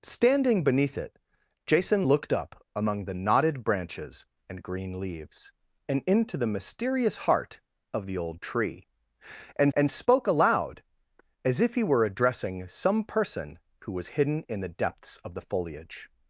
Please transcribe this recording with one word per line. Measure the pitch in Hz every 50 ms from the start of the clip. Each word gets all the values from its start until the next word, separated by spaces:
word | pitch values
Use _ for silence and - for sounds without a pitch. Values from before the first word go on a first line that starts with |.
| -
Standing | - - - 233 247 269 285 262 254 226 190 143
beneath | 139 127 135 143 139 -
it, | - 73 57 _ _ _ _ _ _ _ _ _ _ _
Jason | - 151 170 185 - 214 202 185
looked | 135 139 147 - -
up | 135 95 76 - - - _ _ _
among | 104 107 107 104 101 95
the | 92 92
knotted | 90 95 104 110 127 147 160 151 131 110
branches | 113 104 95 87 - - - 76 71 73 - - _ _ _ _
and | - 95 95 92
green | - 92 95 95 92 92
leaves | 92 98 95 85 80 76 - - - - - _ _ _ _ _ _ _ -
and | 135 139 -
into | - 196 226 226 226 -
the | 143 123
mysterious | 110 104 98 - - - - 226 254 262 262 247 214 - - -
heart | - 131 85 - _ - - _ _ _ _ _ _
of | - 113 98
the | 98 95
old | 90 85 82 82 82
tree, | - - - 123 110 87 - - _ _ _ _ _ _ _ _ - - - - - - -
and | - 143 143 -
and | 143 147 143
spoke | - - - - 247 269 -
aloud, | 214 170 147 170 220 226 113 80 69 - - _ _ _ _ _ _ _ _ _ _ _ _ _
as | 131 123 127
if | 226 233 -
he | 247 226
were | 170 139 120 110
addressing | 104 95 - 120 127 123 - - 98 92 92 92
some | 90 - - - 185 208 220 214
person | - - 220 202 - - - 76 76 - - _ _ _ _ -
who | -
was | 92 90 87 - -
hidden | - 143 143 151 156 -
in | - 113 101
the | 95 90
depths | 82 - 113 87 - _ - - -
of | - _ 92 87
the | 90 -
foliage. | _ 101 92 87 82 76 73 - - - - - _ _ _ _